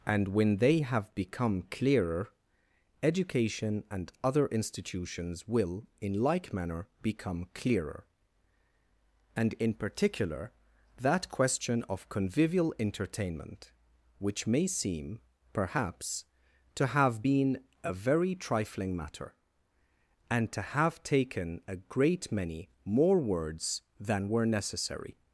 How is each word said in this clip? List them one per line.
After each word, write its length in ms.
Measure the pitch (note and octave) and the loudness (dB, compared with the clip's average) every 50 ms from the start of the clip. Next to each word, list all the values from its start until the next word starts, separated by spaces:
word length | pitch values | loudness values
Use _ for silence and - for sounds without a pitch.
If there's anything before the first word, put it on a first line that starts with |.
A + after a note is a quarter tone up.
| _ | _
And 240 | - G#2+ G#2 G2+ F#2+ | 2 2 2 2 2
when 280 | F#2+ G#2+ G#2+ G#2+ G#2 | 2 4 4 4 4
they 240 | F#2+ A#2 C3 E3 E3 | 4 4 4 4 4
have 320 | D3 A#2+ B2 A2+ G#2 - _ | 2 0 -2 -2 -2 -2 _
become 500 | - F#2+ - - - B2 A2+ G2+ F#2 F2+ - | -6 -6 -6 -2 0 0 2 2 0 -2 -6
clearer, 600 | - - B2 C#3 C#3+ A#2+ F2+ E2 E2 E2+ G#2+ - _ _ _ _ _ _ _ _ _ _ _ _ _ _ - | -4 0 2 4 4 4 4 2 0 -2 -4 -6 _ _ _ _ _ _ _ _ _ _ _ _ _ _ 0
education 800 | D3+ E3 F#3+ F3+ - - C3 A#2 G#2+ - - A2+ G#2+ G#2+ G#2 - _ | 2 2 2 -2 0 2 2 2 2 0 -2 -2 -2 -2 -2 -4 _
and 200 | G2+ F#2+ F2 - _ _ - | -6 -6 -6 -8 _ _ -2
other 240 | C3 C3+ D3 C#3+ | 2 4 4 2
institutions 1000 | - - A2 G#2+ - - - F#2 - - F#2 F2+ - - - F2 F2 F2 F2+ - | 2 0 -2 -2 -2 -6 -8 -8 -6 -6 -6 -6 -6 -6 -6 -6 -6 -6 -8 -6
will 380 | - A2+ A#2 G2+ E2+ F2 G2+ - _ _ _ | 0 0 2 2 0 -2 -8 -10 _ _ _
in 220 | G#2+ G2+ G2 G2+ | -4 -2 0 2
like 320 | A#2+ C#3+ E3+ F#3 F3+ - - | 2 2 0 0 -2 -4 -4
manner 340 | F#2+ F2 E2+ E2 E2 E2+ _ _ _ - | -4 -2 -2 -4 -6 -8 _ _ _ -4
become 420 | G#2+ G#2 - - G2+ F2+ F2 F2 - _ | -4 -4 -2 -6 -6 -6 -6 -6 -8 _
clearer; 540 | - - B2+ A#2+ F#2 D#2 C#2 - - - _ _ _ _ _ _ _ _ _ _ _ _ _ _ _ _ _ _ _ _ _ _ _ _ _ _ | -4 0 0 2 2 0 -4 -8 -12 -16 _ _ _ _ _ _ _ _ _ _ _ _ _ _ _ _ _ _ _ _ _ _ _ _ _ _
and 180 | A#2 A2+ A2 A2 | 0 0 0 0
in 220 | - A2+ A2+ A2 | 0 0 0 0
particular 760 | - A2 G2+ - - G3+ G3+ - - A2 E2+ D2 C2+ F2 A#2+ _ _ _ _ _ _ _ _ _ | -2 -4 -6 -2 0 0 0 2 0 -2 -2 -2 -6 -8 -12 _ _ _ _ _ _ _ _ _
that 320 | - A#2+ C3+ D3 C#3 - - | -2 2 2 2 2 -2 -6
question 540 | - - C3 B2+ - - - - A#2+ A#2 - | 0 0 2 2 2 -2 -2 0 0 -2 0
of 220 | - F#2+ F#2 - _ | -2 -6 -6 -6 _
convivial 640 | - G#2+ F#2+ F#2 F#2 C#3+ D#3+ D#3+ F3 F#3 E3 D#3+ - - | -2 0 0 2 4 2 2 4 4 0 0 0 0 0
entertainment, 920 | A2 G#2 - - G2 - - - G2+ F2+ E2 C#2 - - - - - - _ _ _ _ _ _ _ _ _ | -2 -2 0 -2 -6 -4 -2 -4 -4 -4 -4 -6 -8 -12 -14 -16 -18 -20 _ _ _ _ _ _ _ _ _
which 300 | _ G2 G2+ G#2 - - | _ -2 -2 -2 0 0
may 180 | A2 A2+ C#3+ F#3 | 2 2 2 2
seem, 540 | F#3 - - - G#2 F2 D2+ C#2+ C#2+ G#2+ A2+ _ _ _ _ _ _ | 0 -2 -2 -2 -2 -2 -2 -4 -8 -10 -12 _ _ _ _ _ _
perhaps, 720 | _ A2 F#2+ F2+ - D3 A#2 E2+ - _ - - - - - _ _ _ _ _ _ _ _ _ _ | _ -2 -2 0 0 -2 -2 -2 -4 _ -10 -10 -10 -10 -12 _ _ _ _ _ _ _ _ _ _
to 140 | - - A#2+ | -2 0 2
have 360 | A2+ C#3+ C#3 C3 A#2 A2 | 4 6 6 6 4 2
been 400 | G#2+ C3+ C#3 C3+ C3+ C3+ B2+ - - _ _ _ - | 2 2 4 4 4 4 2 -2 -6 _ _ _ -6
a 100 | - F#2 | -6 -6
very 420 | F#2+ G2+ B2+ D3 E3 F3+ F#3+ F#3 | -2 2 2 2 4 2 0 -2
trifling 600 | F#3 - - A#2+ A2 A2 - - - G2 F#2+ F#2 | -6 -4 -2 0 0 0 -2 -4 -4 -2 -2 -2
matter, 400 | F2 D#2 D2 - - C#2 - _ _ _ _ _ _ _ _ _ _ _ _ _ _ _ _ _ _ _ _ | -4 -6 -8 -10 -12 -14 -14 _ _ _ _ _ _ _ _ _ _ _ _ _ _ _ _ _ _ _ _
and 220 | A#2+ A#2+ A2+ G#2 | 0 0 0 0
to 100 | - A2 | -2 -6
have 420 | G2 - - C#3 D#3 E3 - - _ | -6 -2 0 2 2 2 0 -4 _
taken 580 | - D3+ C3+ B2+ B2+ - G#2+ F2 E2+ E2+ - _ | 0 2 2 2 0 -4 -6 -4 -4 -6 -8 _
a 100 | - G2 | -10 -10
great 540 | F#2 - _ - B2+ C3+ D#3+ F3+ F3+ - - | -10 -10 _ 0 2 4 4 2 0 -2 -4
many 380 | A2+ G#2 F#2 E2 D#2+ D#2+ F#2 _ _ _ _ | -2 -2 -2 -4 -6 -10 -12 _ _ _ _
more 340 | G2 G#2 B2+ D#3 F3+ G3 F3+ | 0 4 4 6 6 4 4
words 640 | C#3 G#2+ F#2 E2 D#2+ D#2 D#2+ E2 - - - - _ _ _ _ | 2 2 0 0 0 -4 -6 -6 -6 -6 -6 -8 _ _ _ _
than 300 | G#2+ G#2 G#2+ G2 G2 G2+ | -2 -2 0 0 0 0
were 160 | A2 A#2 A2+ | 2 2 2
necessary. 720 | A2+ A2 G#2 G2+ - - - - - - - - - - _ _ _ | 2 2 0 -2 -4 -6 -6 -6 -6 -6 -8 -10 -12 -16 _ _ _